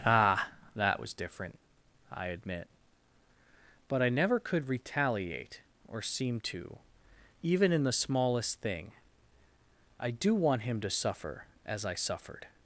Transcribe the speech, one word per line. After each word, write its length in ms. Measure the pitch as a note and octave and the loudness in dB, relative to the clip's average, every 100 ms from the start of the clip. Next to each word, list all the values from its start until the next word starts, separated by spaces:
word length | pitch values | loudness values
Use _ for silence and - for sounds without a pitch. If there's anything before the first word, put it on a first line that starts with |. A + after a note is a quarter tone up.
"Ah, 420 | A#2 A2+ G#2 F#2+ - - - | 6 6 6 4 -2 -10 -16
that 240 | - G2+ - | 0 0 0
was 140 | - | -6
different, 440 | - F2 - F#2+ - _ _ _ _ _ | -8 -10 -8 -12 -12 _ _ _ _ _
I 160 | - F2+ | -8 -6
admit. 400 | E2+ G2 F2 - _ _ _ _ _ _ _ _ - - _ _ | -6 -6 -8 -10 _ _ _ _ _ _ _ _ -20 -20 _ _
But 140 | C3+ | 2
I 80 | B2 | 2
never 300 | B2 F#3+ A#3+ | 4 2 2
could 280 | - F3 C3 | 0 -2 0
retaliate, 920 | B2+ - D3 C#3 G#2+ F2+ C2 - - _ _ - | -4 -2 0 0 0 -2 -6 -10 -18 _ _ -12
or 140 | A2+ | -10
seem 380 | - - C3 A#2 | -6 -4 -2 -2
to, 380 | - F2 - - - - - - - _ | -6 -8 -10 -16 -20 -20 -20 -20 -20 _
even 300 | E3+ F3+ G3 | 0 4 4
in 120 | E3 | 4
the 80 | C3+ | 2
smallest 680 | - - C3+ B2+ B2 - - | 0 0 2 2 0 -2 -6
thing. 320 | A2 E2+ A2 - _ _ _ _ - _ _ _ _ - | -4 -4 -8 -18 _ _ _ _ -20 _ _ _ _ -6
I 120 | B2 | -4
do 220 | A#2+ G3+ | 0 2
want 300 | A3 D#3+ B2+ | 4 4 2
him 180 | A#2 A2+ | 0 -2
to 80 | G2+ | -2
suffer 560 | - A2 F#2 D#2 - - _ | -2 -2 -2 -8 -10 -16 _
as 200 | - G#2 | -8 -4
I 80 | G#2 | -4
suffered." 540 | F2 - F2+ - - - _ | -4 -4 -6 -8 -16 -18 _